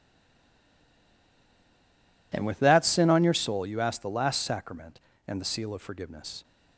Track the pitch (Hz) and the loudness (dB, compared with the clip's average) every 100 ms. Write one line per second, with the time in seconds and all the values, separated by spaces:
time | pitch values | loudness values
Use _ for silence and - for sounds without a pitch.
0 | _ _ _ _ _ _ _ _ _ _ | _ _ _ _ _ _ _ _ _ _
1 | _ _ _ _ _ _ _ _ _ _ | _ _ _ _ _ _ _ _ _ _
2 | _ _ _ - 107 107 139 165 - - | _ _ _ -4 -4 2 6 6 4 4
3 | 165 165 170 160 - 101 95 107 117 - | 4 6 4 2 -2 -2 -2 -2 -2 -4
4 | 101 110 135 - - 107 - 85 82 - | -6 -2 -2 -2 -4 -6 -6 -16 -16 -20
5 | _ _ - 98 90 - 110 101 - 95 | _ _ -10 -8 -6 -6 -6 -8 -12 -12
6 | 85 78 - - _ _ _ | -12 -12 -14 -16 _ _ _